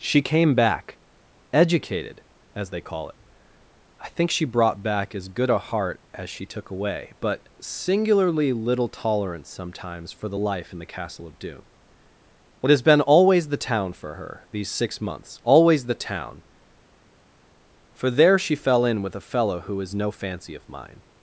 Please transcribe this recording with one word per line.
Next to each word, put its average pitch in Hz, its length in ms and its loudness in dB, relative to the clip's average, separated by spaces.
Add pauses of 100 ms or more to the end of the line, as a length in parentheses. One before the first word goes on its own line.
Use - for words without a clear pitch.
She 143 200 2
came 156 320 2
back, 113 420 0 (560)
educated, 143 680 0 (340)
as 98 160 -6
they 85 120 -8
call 80 280 -8
it - 80 -18 (800)
I - 80 -14
think 170 240 -2
she - 140 0
brought 113 360 2
back 104 320 -2
as 95 140 -8
good 123 240 -2
a 107 80 2
heart 98 420 -4 (140)
as 92 140 -10
she - 160 -12
took - 260 -12
away, 92 480 -6
but - 300 -4 (120)
singularly 185 920 0
little 120 340 0
tolerance 98 600 -4
sometimes 87 640 -12
for - 160 -8
the 98 80 -6
life 98 400 -4
in 87 60 -10
the 85 60 -12
castle 85 400 -12
of 78 120 -18
Doom. 78 240 -12 (1000)
It 135 80 2
has 139 120 6
been 147 180 6
always 175 480 6
the 143 80 -2
town 101 380 -2
for 76 220 -12
her - 260 -14 (100)
these 104 180 -6
six - 300 -4
months, - 440 -8
always 151 420 6
the 120 80 -2
town, 78 480 -8 (1500)
for 127 160 -2
there 165 260 6
she 165 180 -2
fell 123 300 2
in 113 160 0
with 98 140 -6
a 98 60 -8
fellow 104 400 -2
who 98 200 -6
is 95 140 -8
no 104 160 -2
fancy 90 420 -10
of - 160 -16
mine." 65 320 -16 (220)